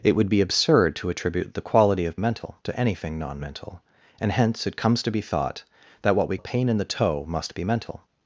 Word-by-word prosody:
It 105 Hz, -, +5 dB
would 110 Hz, -2 st, +2 dB
be 100 Hz, 0 st, +4 dB
absurd 95 Hz, -, +5 dB
to -, -, -4 dB
attribute -, -, -3 dB
the -, -, -6 dB
quality 100 Hz, -5 st, +4 dB
of 85 Hz, -1 st, -5 dB
mental 115 Hz, 0 st, -3 dB
to -, -, -6 dB
anything 85 Hz, -9 st, -2 dB
non 70 Hz, -2 st, -7 dB
mental, 70 Hz, -1 st, -12 dB, 0.4 s
and 110 Hz, -2 st, +1 dB
hence 115 Hz, 0 st, +1 dB
it -, -, -5 dB
comes 115 Hz, +2 st, +2 dB
to 115 Hz, -, -1 dB
be 110 Hz, -1 st, -1 dB
thought 105 Hz, -, -4 dB, 0.4 s
that -, -, +3 dB
what -, -, +1 dB
we 95 Hz, -, -2 dB
a -, -, -8 dB
pain 125 Hz, 0 st, -1 dB
in 110 Hz, -2 st, +2 dB
the 100 Hz, -, -1 dB
toe 70 Hz, -1 st, -1 dB
must 80 Hz, -2 st, -5 dB
be 85 Hz, -, -6 dB
mental. 115 Hz, +2 st, -3 dB
105 Hz, 235 wpm, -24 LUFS, 85-115 Hz, 0.4 s, It